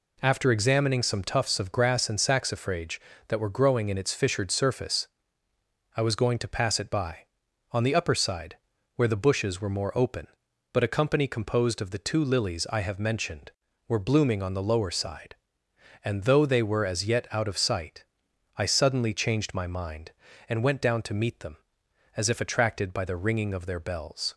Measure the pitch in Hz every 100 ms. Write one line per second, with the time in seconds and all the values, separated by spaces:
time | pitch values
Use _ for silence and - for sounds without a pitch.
0 | _ _ 131 131 131 110 110 139 143 131
1 | - 101 98 139 - - 98 - 123 123
2 | - 107 - 135 - 101 - 87 82 -
3 | - - - 110 107 98 135 123 104 98
4 | 95 - 131 - 95 - 135 - 82 -
5 | - _ _ _ _ _ _ _ _ -
6 | 113 107 123 120 - - 113 - 98 104
7 | 85 - _ _ _ _ _ 120 120 165
8 | - 127 - 87 82 - _ _ _ -
9 | 120 107 143 135 104 92 104 98 98 123
10 | 123 - 76 _ _ _ _ 127 117 -
11 | 151 151 139 - 101 123 120 110 95 98
12 | - 160 143 127 101 82 - 110 98 98
13 | 107 113 - 78 - _ _ _ - 113
14 | 98 147 139 101 95 95 98 117 92 -
15 | - 80 - - _ _ _ _ - -
16 | 107 101 98 143 147 123 107 107 98 90
17 | 101 120 - 110 107 92 - 104 78 -
18 | _ _ _ _ _ - 101 - 139 127
19 | 113 104 - 110 104 95 90 90 85 78
20 | 78 _ - - - 113 127 135 123 117
21 | - 104 117 - 82 76 _ _ _ _
22 | _ - 113 117 104 - 113 - 98 92
23 | 95 90 101 113 104 95 90 87 85 87
24 | 76 - -